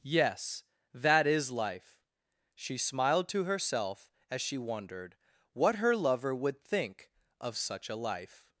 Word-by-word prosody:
Yes, 150 Hz, +4 st, +1 dB, 0.3 s
that 150 Hz, +3 st, +6 dB
is 150 Hz, -3 st, +3 dB
life!" 105 Hz, -6 st, -5 dB, 0.5 s
She 130 Hz, -, -6 dB
smiled 135 Hz, +8 st, +2 dB
to 200 Hz, -1 st, 0 dB
herself 175 Hz, -, -2 dB, 0.2 s
as 130 Hz, 0 st, -2 dB
she 140 Hz, -, -2 dB
wondered 95 Hz, -7 st, -8 dB, 0.4 s
what 225 Hz, -, +4 dB
her 235 Hz, +2 st, +4 dB
lover 135 Hz, -, +1 dB
would 140 Hz, +1 st, -2 dB
think 140 Hz, -, -4 dB, 0.3 s
of -, -, -6 dB
such -, -, -3 dB
a -, -, -6 dB
life. -, -, -7 dB
135 Hz, 140 wpm, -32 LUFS, 115-165 Hz, 0.5 s, that